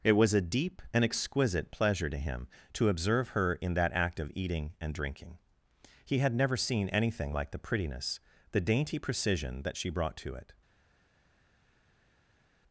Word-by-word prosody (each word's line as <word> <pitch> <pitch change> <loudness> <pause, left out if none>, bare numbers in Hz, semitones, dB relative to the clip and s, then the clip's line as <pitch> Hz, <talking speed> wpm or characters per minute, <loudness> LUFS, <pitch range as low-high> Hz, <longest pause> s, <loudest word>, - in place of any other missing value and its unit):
It 110 - +8
was 110 0 +6
a 105 - +6
deep 135 - -2
and 115 0 +6
exquisite 115 -3 +1
pleasure 100 -7 +2
to 70 0 -5
him 65 -4 -6 0.3
to 110 - +3
observe 105 +7 +2
her 95 -4 +2
in 90 -2 -3
that 85 -1 +3
act 85 -1 +1
of 75 -2 -5
eating 85 -5 -3
and 75 -2 -5
drinking. 75 +4 -7 0.7
He 135 -2 +1
had 135 -3 +3
never 130 +1 +3
seen 110 -6 +1
anything 105 -8 0
like 75 -1 -3
the - - -8
prettiness, - - -3 0.3
the - - +2
dainty 140 - +1
precision 85 - -1
that - - -4
she - - -2
brought - - -2
to - - -8
it. - - -16
95 Hz, 165 wpm, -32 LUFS, 80-115 Hz, 0.7 s, It